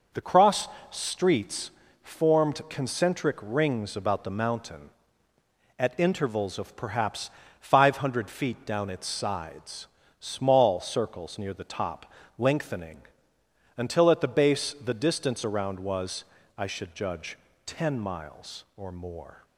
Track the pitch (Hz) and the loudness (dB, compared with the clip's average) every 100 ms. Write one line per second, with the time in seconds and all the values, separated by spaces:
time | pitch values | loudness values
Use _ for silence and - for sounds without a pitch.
0 | _ - - 180 202 - - - - - | _ -10 6 8 8 4 -8 -14 -16 -10
1 | - - 185 131 101 - - _ _ _ | -8 0 2 2 0 -10 -12 _ _ _
2 | - - 160 156 151 139 - - 127 - | -20 0 4 6 4 -2 -8 -6 -6 0
3 | 180 175 156 - 104 131 156 117 104 104 | 0 2 -2 -2 -4 0 0 0 -4 -4
4 | 101 98 - 101 113 117 - 80 73 _ | -2 -2 -2 -2 -2 -2 -8 -18 -18 _
5 | _ _ _ _ _ _ _ - 127 - | _ _ _ _ _ _ _ -2 -2 2
6 | 175 180 135 107 98 - 98 - 110 113 | 0 2 -2 0 -4 -6 -10 -8 -6 -2
7 | 104 - - - - _ - 135 139 135 | -2 -4 -12 -14 -20 _ 4 8 8 4
8 | 139 120 104 - 135 110 - 104 98 92 | -2 -2 -6 -4 -4 -4 -6 -4 -4 -6
9 | - - 107 92 80 73 - - - _ | -8 -6 -4 -4 -8 -16 -16 -16 -18 _
10 | _ _ - - 135 131 117 90 - 127 | _ _ -14 -2 6 8 6 4 -2 -4
11 | 107 92 82 - 98 92 - - 92 73 | -4 -8 -12 -8 -8 -8 -10 -4 -4 -6
12 | - - - - 127 147 - 92 82 - | -16 -20 -20 0 0 0 -4 -10 -10 -18
13 | - _ _ _ _ _ _ - 123 170 | -20 _ _ _ _ _ _ -6 -2 6
14 | 170 160 135 113 143 139 - - 107 113 | 6 6 2 4 4 4 -2 -6 -6 -2
15 | 151 - 139 120 113 101 98 95 98 95 | -2 0 -4 -4 -2 -2 -4 -6 -4 -4
16 | 92 - - _ _ - 98 - 95 - | -4 -10 -14 _ _ -8 -8 -6 -10 -6
17 | 98 85 - - _ _ - - 160 131 | -6 -6 -10 -16 _ _ -18 -4 -4 -2
18 | 98 85 76 60 - - _ - 95 87 | -6 -8 -10 -16 -18 -18 _ -14 -12 -10
19 | 90 85 69 - _ | -10 -12 -14 -20 _